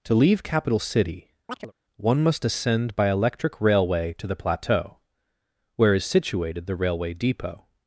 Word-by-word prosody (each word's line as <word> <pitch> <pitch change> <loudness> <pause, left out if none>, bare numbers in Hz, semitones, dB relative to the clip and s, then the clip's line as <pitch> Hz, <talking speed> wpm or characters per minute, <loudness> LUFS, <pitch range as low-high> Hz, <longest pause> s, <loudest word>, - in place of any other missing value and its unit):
To 115 - +2
leave 175 - +5
capital 145 -8 -1
city, - - -2 0.6
one 120 +8 +2
must 160 -5 +1
ascend 115 -1 0
by 100 -1 +2
electric 120 +10 -1
railway 90 -6 +2
to - - -10
the - - -3
plateau, - - -2 0.8
where 105 -4 +5
is 95 - 0
situated 85 - -1
the 95 - -3
railway 85 -2 -2
depot. 125 +9 -4
105 Hz, 145 wpm, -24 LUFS, 90-125 Hz, 0.8 s, leave